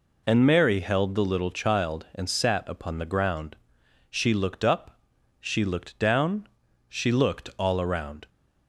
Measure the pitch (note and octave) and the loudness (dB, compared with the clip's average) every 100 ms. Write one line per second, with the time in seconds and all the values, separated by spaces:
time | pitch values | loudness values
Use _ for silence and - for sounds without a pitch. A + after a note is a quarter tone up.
0 | _ _ - A#2 C3 E3 D3 G2 F2 G2 | _ _ 2 4 6 6 4 2 0 0
1 | G2 G2 G2 F#2 F2+ - A2 G#2+ E2+ D#2+ | 0 0 0 0 -2 -2 0 0 0 -6
2 | - - F#2 - B2 G2 - E2+ - E2 | -12 -10 -6 -2 0 0 -4 -10 -8 -8
3 | E2 F#2+ G2 D#2+ D#2 - _ _ _ _ | -4 -2 0 -2 -8 -16 _ _ _ _
4 | _ - A#2+ G#2+ F#2+ - A2 E3+ - _ | _ -4 0 0 -2 0 0 0 -6 _
5 | _ _ _ _ - - G2 F2 - - | _ _ _ _ -6 -2 -2 -4 -8 -2
6 | G#2+ B2 D#3+ G#3 G3+ _ _ _ _ - | 0 2 0 -4 -10 _ _ _ _ -4
7 | B2 A#2+ B2 - - - F#2+ F#2 F2+ F2 | 0 2 2 0 -12 -2 0 0 -2 -4
8 | D2 D2+ - _ _ _ | -6 -14 -20 _ _ _